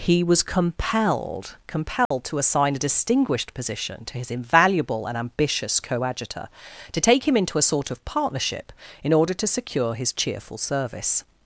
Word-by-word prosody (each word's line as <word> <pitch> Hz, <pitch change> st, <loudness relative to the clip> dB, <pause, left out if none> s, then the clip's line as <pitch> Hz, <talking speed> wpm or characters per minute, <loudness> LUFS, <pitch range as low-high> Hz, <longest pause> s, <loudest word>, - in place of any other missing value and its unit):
He 175 Hz, 0 st, +3 dB
was 175 Hz, -1 st, +5 dB
compelled 185 Hz, +5 st, -1 dB
compelled 160 Hz, -, -2 dB
to 150 Hz, -, -4 dB
assign 140 Hz, 0 st, +3 dB
a 135 Hz, +2 st, -2 dB
distinguished 235 Hz, -, +1 dB
position 115 Hz, -2 st, -6 dB
to 110 Hz, -, -9 dB
his 125 Hz, 0 st, -8 dB
invaluable 135 Hz, -, +3 dB
and 120 Hz, -, -6 dB
ambitious 120 Hz, +5 st, 0 dB
coadjutor, 125 Hz, -2 st, -5 dB, 0.4 s
to 165 Hz, -, -3 dB
take 245 Hz, -, +5 dB
him 275 Hz, -5 st, +5 dB
into 180 Hz, -6 st, 0 dB
a 150 Hz, -, +6 dB
sort 140 Hz, -4 st, -2 dB
of 125 Hz, -1 st, -9 dB
partnership, 295 Hz, -2 st, -3 dB, 0.3 s
in 155 Hz, -, +2 dB
order 165 Hz, +4 st, +3 dB
to 215 Hz, -, -3 dB
secure 195 Hz, -, -1 dB
his 125 Hz, +1 st, -1 dB
cheerful -, -, -4 dB
service. 135 Hz, -4 st, -1 dB
150 Hz, 155 wpm, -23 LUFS, 125-185 Hz, 0.4 s, a